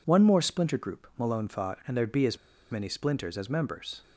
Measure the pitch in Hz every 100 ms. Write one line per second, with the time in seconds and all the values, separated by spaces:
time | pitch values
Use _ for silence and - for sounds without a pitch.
0 | - 180 214 190 - - 165 131 101 85
1 | - - 117 113 107 - 95 - - 123
2 | 117 139 127 - _ _ _ 110 98 -
3 | 147 139 87 92 98 156 147 82 - -
4 | _